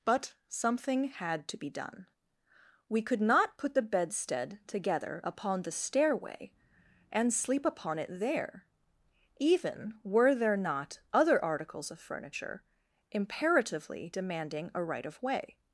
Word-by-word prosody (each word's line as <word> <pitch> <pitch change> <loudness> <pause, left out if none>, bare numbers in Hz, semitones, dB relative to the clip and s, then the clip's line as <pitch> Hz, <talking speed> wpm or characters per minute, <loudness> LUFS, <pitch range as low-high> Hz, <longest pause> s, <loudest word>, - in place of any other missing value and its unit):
But 240 +4 +2
something 245 +3 0
had 165 - -4
to - - -5
be 145 - -7
done; 190 +7 -10 0.8
we 225 0 +2
could 245 +1 0
not 240 - +6
put 285 -2 -4
the 265 - +5
bedstead 180 - -1
together 200 -4 -2
upon 190 +1 -2
the 165 -2 -7
stairway 290 - 0 0.6
and 235 +2 +3
sleep 260 +6 +2
upon 160 - -1
it 155 - -5
there, 220 +12 -3 0.7
even 290 -8 +2
were 235 +7 +6
there 220 -4 +3
not 165 -6 -3
other 305 - +7
articles 155 -2 -4
of 170 - -14
furniture - - -8 0.5
imperatively 210 - +1
demanding 165 -3 -5
a 175 - -1
right 160 -2 -4
of 150 - -10
way. 265 +1 -3
210 Hz, 135 wpm, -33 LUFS, 165-260 Hz, 0.8 s, other